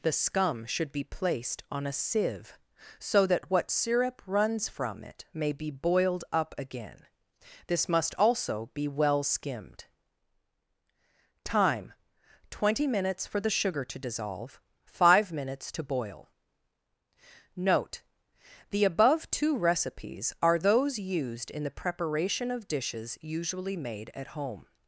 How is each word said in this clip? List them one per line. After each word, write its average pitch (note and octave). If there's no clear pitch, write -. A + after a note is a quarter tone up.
The D#3+
scum D3
should C#3+
be C#3
placed -
on C#3+
a C#3
sieve, C#3
so G3
that F3
what F#3
syrup B3
runs G#3+
from G#2
it -
may D3+
be D3+
boiled F3+
up D#3+
again: B2
this F3
must E3
also B2+
be D3
well C#3+
skimmed. -
Time. C#3+
Twenty G#3+
minutes F#3+
for -
the G#3
sugar D#3
to -
dissolve; A2+
five F3+
minutes C3+
to -
boil. A#2
Note. F3+
The G3+
above G#3+
two D4
recipes -
are E3+
those A3+
used D3
in D3
the C#3+
preparation F3
of A#3
dishes A#2+
usually E3+
made A2+
at C3
home. B2